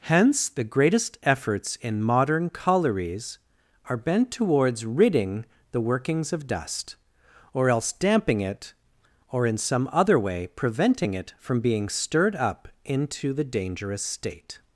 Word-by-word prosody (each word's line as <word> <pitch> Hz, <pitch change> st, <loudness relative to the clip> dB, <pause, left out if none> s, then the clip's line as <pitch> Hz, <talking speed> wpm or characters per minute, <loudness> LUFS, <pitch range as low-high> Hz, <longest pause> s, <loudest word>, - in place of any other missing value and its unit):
Hence 235 Hz, -, +5 dB
the 130 Hz, -, -4 dB
greatest 155 Hz, -, +2 dB
efforts 135 Hz, -7 st, 0 dB
in 110 Hz, -3 st, -5 dB
modern 135 Hz, +9 st, +2 dB
collieries 115 Hz, -, -1 dB, 0.5 s
are 125 Hz, -, -2 dB
bent 200 Hz, -, +1 dB
towards 135 Hz, -, +2 dB
ridding 110 Hz, -, +2 dB, 0.3 s
the 120 Hz, -, 0 dB
workings 135 Hz, +7 st, -2 dB
of 155 Hz, -5 st, -5 dB
dust -, -, -5 dB, 0.6 s
or 130 Hz, -1 st, +2 dB
else 115 Hz, -1 st, +2 dB
damping 195 Hz, -, +2 dB
it 100 Hz, +1 st, -7 dB, 0.6 s
or 125 Hz, -1 st, 0 dB
in 110 Hz, -2 st, 0 dB
some 130 Hz, +3 st, 0 dB
other 185 Hz, +5 st, +5 dB
way 90 Hz, -4 st, -3 dB
preventing 125 Hz, -, +1 dB
it 95 Hz, -1 st, -9 dB
from 125 Hz, -3 st, -2 dB
being 110 Hz, -4 st, 0 dB
stirred 175 Hz, -, +1 dB
up -, -, -3 dB, 0.2 s
into 140 Hz, 0 st, -3 dB
the 150 Hz, +3 st, -2 dB
dangerous 100 Hz, -5 st, -5 dB
state. -, -, -7 dB
130 Hz, 140 wpm, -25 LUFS, 110-165 Hz, 0.6 s, Hence